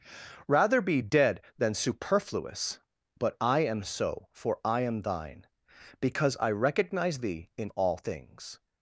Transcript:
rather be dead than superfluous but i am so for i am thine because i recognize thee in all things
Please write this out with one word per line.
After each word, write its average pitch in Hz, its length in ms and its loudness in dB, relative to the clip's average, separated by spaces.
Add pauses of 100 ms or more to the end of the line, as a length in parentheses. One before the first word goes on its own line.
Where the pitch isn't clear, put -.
(460)
rather 208 340 6
be 170 180 2
dead 120 440 4 (160)
than 110 160 2
superfluous - 1040 -2 (400)
but 117 220 0
i 127 240 2
am 110 180 -2
so - 480 -4
for - 320 -4
i 113 180 0
am 117 200 -2
thine 87 440 -6 (540)
because 135 400 0
i 113 120 0
recognize 160 680 0
thee 87 380 -6
in 107 180 -6
all 92 220 0
things - 640 -10 (220)